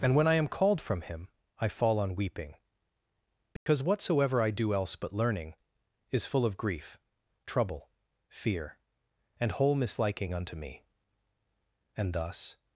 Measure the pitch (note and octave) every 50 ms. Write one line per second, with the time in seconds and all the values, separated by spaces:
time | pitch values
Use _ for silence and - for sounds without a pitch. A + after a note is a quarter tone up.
0 | C3+ B2+ B2+ D3 D#3 D#3+ D#3+ D#3+ D#3 C#3+ - - F#3+ G3+ G#3 E3 - - G2+ F2
1 | - - E2+ D#2+ F2+ - _ _ _ _ _ - A2+ G#2 - - B2 A2+ A2 G#2
2 | G2+ F#2+ F#2 F#2 G2+ F#2 _ - D#2+ D2 C#2+ _ _ _ _ _ _ _ _ _
3 | _ _ _ _ _ _ _ _ _ _ _ - _ - D#3 C3 C3 E3 G3+ -
4 | - - E3+ C#3+ C#3 C3 B2+ B2 A2 A2 G#2+ F#2+ A2+ G#2+ G2+ G2 F#2+ - - -
5 | - E2 G2 G#2 A2+ A#2+ A2 F2 D#2 D#2+ - _ _ _ _ _ _ _ _ _
6 | _ _ - A#2 - - - C3+ A#2+ A2 G2 - - G#2 F2+ D2 - - - _
7 | _ _ _ _ _ _ _ _ _ - - C3+ A2+ F#2 E2 C#2+ - _ _ _
8 | _ _ _ _ _ _ - - - A2+ G2 E2+ D#2 D2+ - _ _ _ _ _
9 | _ _ _ _ _ _ _ _ B2 A2 F#2+ - C3+ C#3 C#3+ C#3 C3 A2 - -
10 | A2+ G#2 G2+ - G2 F2 F2+ F2 F2 - - D#2 D2+ C2+ B1+ - _ _ _ _
11 | _ _ _ _ _ _ _ _ _ _ _ _ _ _ _ _ _ _ _ -
12 | G#2 F#2 E2+ E2+ E2 E2+ - - - - - _ _ _ _